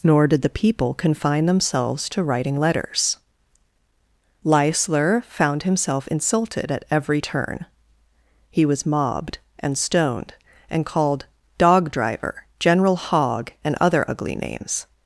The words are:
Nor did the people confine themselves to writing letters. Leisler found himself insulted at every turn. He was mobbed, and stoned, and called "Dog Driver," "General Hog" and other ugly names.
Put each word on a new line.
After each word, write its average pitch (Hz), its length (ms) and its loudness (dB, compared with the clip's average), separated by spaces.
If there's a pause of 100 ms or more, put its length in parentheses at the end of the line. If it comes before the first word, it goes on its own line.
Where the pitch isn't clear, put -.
Nor 151 240 6
did 147 140 4
the 165 80 0
people 139 440 0
confine 151 520 0
themselves 147 640 0
to 196 140 -4
writing 135 360 -2
letters. - 600 -2 (1300)
Leisler 156 840 2
found 147 360 -2
himself 160 440 -2
insulted 220 640 -2
at - 180 -6
every 151 300 0
turn. - 480 -6 (840)
He 160 140 2
was 143 220 0
mobbed, 147 520 -2 (200)
and 139 180 -4
stoned, 139 580 -2 (360)
and 160 160 -2
called 143 400 -2 (320)
"Dog 175 320 4
Driver," - 540 -4 (160)
"General 185 340 4
Hog" 127 560 -2 (140)
and 151 160 -2
other 165 260 2
ugly - 280 -6
names. - 520 -8 (180)